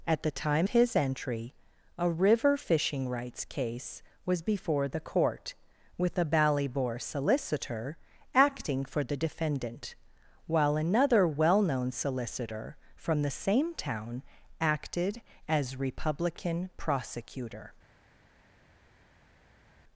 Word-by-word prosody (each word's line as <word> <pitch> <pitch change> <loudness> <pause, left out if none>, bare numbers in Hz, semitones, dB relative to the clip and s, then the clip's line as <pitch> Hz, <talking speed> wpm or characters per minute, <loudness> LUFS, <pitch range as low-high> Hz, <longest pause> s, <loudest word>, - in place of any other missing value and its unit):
At 160 -2 +1
the 155 - +1
time 150 +6 +1
his 240 +1 +4
entry 130 -3 -1 0.4
a 175 0 +2
river 225 - +5
fishing 150 - +1
rights 125 -1 -5
case 125 -2 -5 0.2
was 180 -2 +1
before 160 -8 0
the 160 +4 -4
court, - - -1 0.4
with 180 0 -1
a 175 - +3
Ballybor 140 -5 +2
solicitor 140 - -1 0.4
acting 255 - +4
for 145 +2 -2
the 145 - -3
defendant, 145 -5 -3 0.5
while 150 -2 +3
another 210 - +5
well 160 +6 +4
known 130 -8 0
solicitor 120 -2 -4 0.2
from 155 -3 0
the 145 -1 0
same 270 - +1
town 120 - -5 0.4
acted 175 +7 0 0.3
as 140 -4 0
"Republican 165 +6 -2
Prosecutor." 125 -4 -5
150 Hz, 105 wpm, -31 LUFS, 130-175 Hz, 0.5 s, river